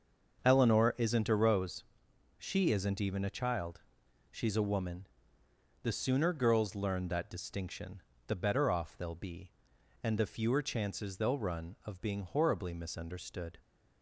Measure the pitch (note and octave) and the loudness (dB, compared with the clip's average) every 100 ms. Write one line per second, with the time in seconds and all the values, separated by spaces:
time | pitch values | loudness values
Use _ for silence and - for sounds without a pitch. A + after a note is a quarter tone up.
0 | _ _ _ _ B2+ C3+ B2 A2 A#2 - | _ _ _ _ 6 8 8 6 4 2
1 | A2+ A#2 G#2+ G#2+ A2+ G2+ F#2 - - _ | 0 2 2 4 4 4 0 -8 -18 _
2 | _ _ _ _ - F#3+ F3+ G#2 G2+ G2 | _ _ _ _ -4 0 2 2 0 0
3 | G2+ G2 G2 - B2 A#2 F2 - _ _ | -2 0 -4 -2 -2 -2 -4 -10 _ _
4 | _ _ _ - A2+ G#2+ G2+ G2+ F2+ F2 | _ _ _ -4 0 0 0 0 -2 -8
5 | G2+ _ _ _ _ _ _ _ A#2+ - | -12 _ _ _ _ _ _ _ -6 -4
6 | - C3 E3 D#3 A#2+ A2+ G#2 G2+ G2 F#2 | 0 2 0 2 4 4 2 -2 -2 0
7 | F2+ F2 - F#2 - G2+ F#2 - F2+ F2+ | 0 -2 -4 -10 -8 -6 -6 -8 -12 -12
8 | _ _ - G2 G2+ A#2 C#3 F2+ D#2+ - | _ _ -8 -2 0 2 2 0 -2 -6
9 | E2+ E2+ F#2+ E2+ F#2 _ _ _ _ _ | -6 -6 -8 -10 -14 _ _ _ _ _
10 | A2+ A2 G#2 - A2 C3+ C#3+ A#2+ G#2 - | -2 0 0 0 0 0 0 -2 -2 -4
11 | G2+ F#2 A2 C#3 G2+ E2 E2 G2+ - F#2 | -8 -2 0 0 -2 -2 -6 -10 -12 -6
12 | A2 G2+ F#2+ C#3+ D#3+ F#2+ F#2 E2+ E2+ - | -4 -4 -4 0 0 0 -4 -6 -8 -8
13 | E2 F2+ - F#2 E2 - _ _ _ _ | -8 -10 -10 -8 -10 -12 _ _ _ _